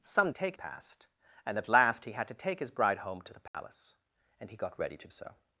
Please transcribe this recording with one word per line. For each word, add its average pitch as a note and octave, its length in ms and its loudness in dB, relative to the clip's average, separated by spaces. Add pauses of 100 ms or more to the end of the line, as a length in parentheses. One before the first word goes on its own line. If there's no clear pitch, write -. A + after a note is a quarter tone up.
Some G3 280 4
take F#3+ 260 -4
passed, - 560 -14 (360)
and G#2+ 140 -2
at G#2 80 -4
last A#2 380 6
he A2+ 80 -10
had A2+ 160 -4
to A2+ 60 -10
take F#3 260 -4
his B2+ 100 -4
bride G2+ 280 2
home F#2+ 240 -8
to - 120 -16
the - 80 -18
palace, - 580 -14 (420)
and G#2 100 -10
he A2 60 -14
got F#2 220 -6
ready D2 200 -4
to - 120 -18
so. - 240 -14 (260)